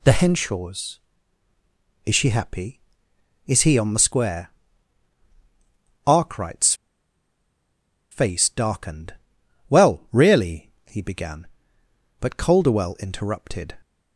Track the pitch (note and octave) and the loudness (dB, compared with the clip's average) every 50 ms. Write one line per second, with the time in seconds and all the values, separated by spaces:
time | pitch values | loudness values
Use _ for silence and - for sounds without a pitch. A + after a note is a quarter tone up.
0 | - C#3 A#2+ - F3+ F3 F3+ - - - G#2 F2+ F2+ F2 G2 - - - - _ | 6 4 4 6 4 2 2 0 -2 -6 -6 -8 -8 -10 -12 -14 -14 -14 -16 _
1 | _ _ _ _ _ _ _ _ _ _ _ _ _ _ _ _ _ _ _ _ | _ _ _ _ _ _ _ _ _ _ _ _ _ _ _ _ _ _ _ _
2 | _ - A2 - - C3+ G#2 - - - - F#2 F2+ A2 - _ _ _ _ _ | _ -2 -2 0 0 0 0 0 -2 -4 -8 -10 -10 -10 -12 _ _ _ _ _
3 | _ _ _ _ _ _ _ _ _ - C3 A#2 - D#3 D3 A#2 G#2 G#2+ G#2 A2 | _ _ _ _ _ _ _ _ _ -2 -2 2 4 4 2 2 0 0 0 0
4 | - - - C3 A#2+ G#2 E2+ E2+ F2 - _ _ _ _ _ _ _ _ _ _ | 0 0 0 -2 -2 -2 -4 -8 -12 -14 _ _ _ _ _ _ _ _ _ _
5 | _ _ _ _ _ _ _ - _ _ _ _ _ _ _ _ _ _ _ _ | _ _ _ _ _ _ _ -20 _ _ _ _ _ _ _ _ _ _ _ _
6 | _ C#3 D3 E3+ D#3+ _ - - F#2 E2+ - _ - - - - _ _ _ _ | _ 2 4 4 2 _ -8 -10 -10 -10 -6 _ -2 -2 -2 -2 _ _ _ _
7 | _ _ _ _ _ _ _ _ _ _ _ _ _ _ _ _ _ _ _ _ | _ _ _ _ _ _ _ _ _ _ _ _ _ _ _ _ _ _ _ _
8 | _ _ - - C#3 G2+ F2 - - - _ - A#2 G#2+ G#2 - - - D#2 D2+ | _ _ -2 -2 -2 -2 0 -2 -2 -2 _ -2 -4 -4 -4 -6 -10 -14 -12 -12
9 | D#2+ - - - _ _ _ _ _ _ _ _ _ - C3+ E3+ G3+ C#3+ F2+ - | -16 -18 -18 -20 _ _ _ _ _ _ _ _ _ 2 6 6 6 6 4 -2
10 | _ _ - A#2 D3+ G3+ G#3 C#3 F#2+ E2+ E2 D#2+ _ _ _ _ _ - - G#2+ | _ _ 2 4 6 6 6 4 2 -2 -8 -12 _ _ _ _ _ -12 -10 -10
11 | E2+ - F2+ - F2 D#2+ D2+ D2+ F2 - - _ _ _ _ _ _ _ _ _ | -8 -8 -10 -8 -10 -10 -10 -14 -16 -20 -20 _ _ _ _ _ _ _ _ _
12 | _ _ _ _ - B2+ - - - E3 F3 F#3+ F3 C3+ A2 G#2 F#2 F2 - - | _ _ _ _ -6 -6 -6 -4 2 2 4 4 4 0 -2 -2 -2 -4 -6 -10
13 | G#2 F#2+ - - G#2 G2+ G#2+ - _ - - F#2 F2 - - - _ _ _ _ | -10 -12 -10 -8 -6 -8 -8 -8 _ -10 -8 -8 -8 -12 -16 -20 _ _ _ _
14 | _ _ _ | _ _ _